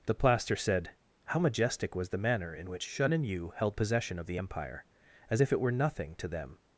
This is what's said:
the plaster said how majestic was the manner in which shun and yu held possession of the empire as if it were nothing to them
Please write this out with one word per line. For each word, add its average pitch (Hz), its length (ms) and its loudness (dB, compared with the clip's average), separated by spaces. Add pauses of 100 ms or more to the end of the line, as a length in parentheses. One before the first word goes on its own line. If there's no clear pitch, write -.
the 110 80 0
plaster 123 400 4
said 92 400 0 (300)
how - 140 -2
majestic 120 540 2
was 92 160 -2
the - 80 -2
manner 98 380 0
in 87 160 -10
which 90 160 -6
shun 143 260 2
and 160 120 2
yu 87 300 -2
held 104 220 0
possession 110 420 0
of 82 100 -6
the 90 120 -2
empire 78 480 -6 (460)
as 113 120 4
if 135 120 4
it - 80 2
were 123 120 2
nothing 123 440 -2
to - 100 -6
them 78 320 -8 (200)